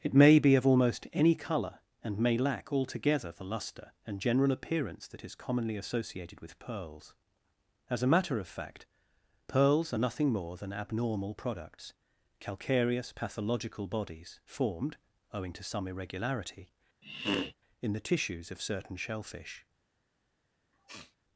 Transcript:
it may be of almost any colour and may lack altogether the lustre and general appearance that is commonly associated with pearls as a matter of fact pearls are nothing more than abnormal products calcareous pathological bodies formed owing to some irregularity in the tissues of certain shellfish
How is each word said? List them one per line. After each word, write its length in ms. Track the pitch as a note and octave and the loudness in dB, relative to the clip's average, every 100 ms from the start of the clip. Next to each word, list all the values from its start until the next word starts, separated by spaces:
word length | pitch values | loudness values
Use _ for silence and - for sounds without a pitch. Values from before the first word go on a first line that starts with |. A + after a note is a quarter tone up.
it 120 | - | 6
may 240 | C3+ D3 D#3 | 10 10 10
be 160 | C#3 | 10
of 100 | C3+ | 8
almost 420 | C3 B2+ B2 A2 - | 8 8 6 2 -6
any 220 | - E3 | 2 4
colour 440 | E3 - D#3 F#2 - _ _ | 4 0 -2 -2 -8 _ _
and 140 | A2+ G2+ | -4 2
may 200 | A#2+ A#2 | 2 4
lack 360 | C#3 A2 - | 0 -2 -2
altogether 580 | C#3 C3 A#2+ D3 D3+ F2 | -2 -2 0 0 0 -2
the 120 | - | -8
lustre 480 | F#2+ A2 - - - _ | -6 -6 -8 -12 -18 _
and 140 | - G2 | -8 -4
general 320 | A#2+ B2 C#3 | 0 2 2
appearance 560 | C3+ - D#3+ A2 - - | 0 -2 -4 -4 -8 -14
that 160 | - | -14
is 120 | - | -14
commonly 420 | - - B2 A2+ G#2+ | -12 -4 -2 -2 -4
associated 640 | - A#2+ A2 F#2+ F2 - | -4 -4 -4 -10 -10 -12
with 160 | E2 - | -16 -14
pearls 560 | - A2 E2 D2+ - _ _ _ _ _ _ _ _ | -10 -8 -8 -12 -18 _ _ _ _ _ _ _ _
as 120 | A#2+ | 0
a 60 | B2+ | 4
matter 320 | E3+ F3+ A#2+ | 4 2 -4
of 80 | F2+ | -4
fact 380 | - E2 - - _ _ _ _ _ - | -10 -10 -14 -20 _ _ _ _ _ -2
pearls 460 | C3 C#3 D3+ E3 | 2 4 4 0
are 60 | A2+ | -2
nothing 340 | A#2+ - D3 | -2 0 0
more 240 | G#2+ E2+ F2+ | 0 -4 -8
than 160 | G2 | -8
abnormal 600 | G2+ G#2 A2 A#2 G#2+ G2 | -8 -4 -2 -2 -2 -4
products 580 | G#2+ B2+ G2+ D#2+ - - - _ _ _ _ | -6 -6 -6 -12 -16 -18 -18 _ _ _ _
calcareous 720 | - G2 - B2+ A#2+ B2 A#2+ | -10 -8 0 2 2 0 -6
pathological 760 | - A2 - G#2 A#2 A#2 - G2 | -8 -6 -4 -2 -2 -4 -8 -4
bodies 520 | A2+ G2+ D#2+ E2 - _ | -4 -4 -10 -16 -20 _
formed 500 | - B2 E2+ D3+ - _ _ _ | -2 -2 0 -6 -6 _ _ _
owing 180 | G#2 F2+ | -8 -8
to 120 | F2 | -10
some 220 | - G#2+ F#2 | -8 -6 -6
irregularity 840 | F#2 F#2 F#2 A#2 B2+ F#2 - F#2 _ _ _ - - G2+ F#2+ - _ _ _ | -8 -8 -6 -4 -6 -8 -14 -20 _ _ _ -18 -8 -4 -2 -4 _ _ _
in 100 | A#2 | -4
the 80 | G#2+ | -4
tissues 520 | - F3 - E2+ E2 | -2 -2 -2 -6 -10
of 100 | F#2 | -10
certain 340 | - G2 - F2+ | -6 -6 -6 -10
shellfish 680 | - A2 - D#2+ - - _ _ _ _ _ _ _ _ _ _ _ _ _ F#2+ D#2+ _ _ | -6 -8 -8 -14 -14 -16 _ _ _ _ _ _ _ _ _ _ _ _ _ -18 -18 _ _